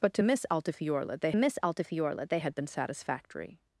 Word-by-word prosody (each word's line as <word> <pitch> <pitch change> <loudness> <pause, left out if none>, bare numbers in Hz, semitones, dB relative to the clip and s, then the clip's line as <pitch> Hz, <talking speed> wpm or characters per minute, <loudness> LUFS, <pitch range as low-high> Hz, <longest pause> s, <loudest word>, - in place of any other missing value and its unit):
But 205 -1 +4
to 210 - +5
Miss 245 +5 +4
Altifiorla 155 -3 -1
they 155 - +2
Miss 265 +5 +4
Altifiorla 165 -3 -1
they 165 - +2
had 145 -3 -3
been 140 0 -3
satisfactory. 145 - -5
165 Hz, 175 wpm, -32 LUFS, 150-205 Hz, -, to